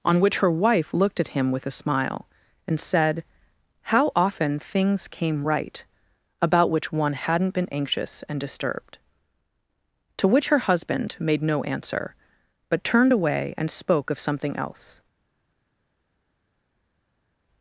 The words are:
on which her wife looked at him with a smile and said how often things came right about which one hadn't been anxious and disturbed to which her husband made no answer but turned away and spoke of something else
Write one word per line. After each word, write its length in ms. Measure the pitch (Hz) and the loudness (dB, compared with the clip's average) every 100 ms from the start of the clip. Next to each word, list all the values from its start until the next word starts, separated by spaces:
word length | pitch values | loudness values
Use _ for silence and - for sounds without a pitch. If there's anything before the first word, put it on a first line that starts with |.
on 160 | - 175 | 2 4
which 200 | 196 - | 4 4
her 100 | 185 | 2
wife 440 | 165 214 214 156 | 2 2 2 0
looked 260 | 170 196 - | 0 0 0
at 100 | 160 | -2
him 220 | 143 131 | 0 0
with 140 | 131 | -2
a 60 | 139 | -4
smile 560 | - 151 135 131 - - _ _ _ - | -6 -2 0 -2 -6 -12 _ _ _ -4
and 120 | 160 | -4
said 440 | - 175 156 156 - _ _ _ _ _ | 0 2 2 0 -8 _ _ _ _ _
how 280 | - 226 302 | 0 2 2
often 440 | - 190 - 147 147 | 2 0 0 -2 -2
things 480 | - 196 190 202 - | -2 0 2 0 -4
came 380 | - 165 151 | -4 -2 0
right 420 | 147 151 - - - _ _ _ _ _ | 0 -2 -4 -12 -20 _ _ _ _ _
about 300 | 160 170 175 | 2 4 4
which 220 | 156 - | 2 -2
one 200 | 156 147 | -2 0
hadn't 360 | 139 - 170 190 | -2 -2 0 0
been 160 | 185 180 | -2 -4
anxious 520 | 143 139 - - - - | -4 -4 -4 -6 -10 -8
and 100 | 147 | -6
disturbed 600 | 143 - 135 - _ - _ _ _ _ _ _ _ _ _ _ _ - | -6 -6 -4 -6 _ -20 _ _ _ _ _ _ _ _ _ _ _ 0
to 100 | 190 | 2
which 220 | 254 - | 4 4
her 100 | 285 | 0
husband 580 | - 180 - 135 - - | 2 0 0 -4 -4 -4
made 240 | 160 151 | -2 0
no 200 | 156 147 | 0 -2
answer 520 | - 139 - - - _ _ _ _ _ _ | -2 -6 -6 -6 -8 _ _ _ _ _ _
but 140 | 170 | -4
turned 300 | - 233 262 | 2 4 4
away 420 | 240 160 139 139 - | 4 2 -2 -4 -4
and 140 | 160 | -4
spoke 380 | - - 160 - | -4 0 0 0
of 100 | 143 | -4
something 360 | - 147 147 - | -2 -2 -4 -4
else 460 | 139 - - - _ _ _ _ _ _ _ _ _ _ _ _ _ _ _ _ _ _ _ _ _ _ _ _ _ _ | -8 -8 -20 -20 _ _ _ _ _ _ _ _ _ _ _ _ _ _ _ _ _ _ _ _ _ _ _ _ _ _